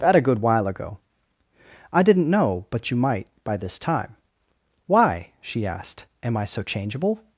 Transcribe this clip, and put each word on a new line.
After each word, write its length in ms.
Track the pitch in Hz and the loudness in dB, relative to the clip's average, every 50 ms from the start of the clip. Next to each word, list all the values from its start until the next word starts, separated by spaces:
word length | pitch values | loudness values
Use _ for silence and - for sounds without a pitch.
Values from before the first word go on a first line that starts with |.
"That 140 | 131 175 190 | 4 6 4
a 60 | 170 | 4
good 180 | 120 135 123 107 | 4 2 0 2
while 260 | 107 117 113 113 101 | 2 2 2 2 0
ago. 320 | 98 95 - - 82 101 - _ _ _ _ _ _ _ _ _ _ _ _ _ - - - - - - | -2 -6 -8 -12 -12 -14 -18 _ _ _ _ _ _ _ _ _ _ _ _ _ -20 -20 -20 -18 -2 0
I 80 | 170 | 4
didn't 260 | 185 214 202 185 165 | 6 6 6 6 4
know 380 | 147 185 214 170 107 92 90 95 _ | 2 2 2 2 0 0 -4 -6 _
but 180 | - 120 - - | -6 -6 -4 -2
you 80 | 117 | 0
might, 300 | 120 127 135 120 95 - _ _ _ _ | 0 0 0 0 -4 -6 _ _ _ _
by 120 | - 107 | -6 -4
this 220 | 98 98 92 - | -4 -4 -8 -8
time." 380 | - - - 165 123 - - - _ _ _ _ _ _ _ _ _ _ _ _ _ _ | -6 -4 -2 -2 -2 -4 -8 -16 _ _ _ _ _ _ _ _ _ _ _ _ _ _
"Why?" 440 | - 180 220 233 151 90 85 85 _ _ _ | 2 4 4 4 4 2 -4 -8 _ _ _
she 260 | - - - 120 104 | -16 -8 -6 -4 -4
asked. 380 | 92 87 90 - - - - - _ _ _ - | -4 -6 -6 -8 -10 -10 -12 -14 _ _ _ -6
"Am 140 | 120 117 | -4 -2
I 80 | 107 104 | -2 -2
so 180 | - - 117 98 | -4 -4 -6 -6
changeable?" 560 | - - 107 98 104 107 131 175 202 220 220 _ _ _ | -6 -6 -6 -6 -6 -6 -2 -2 -2 -2 -4 _ _ _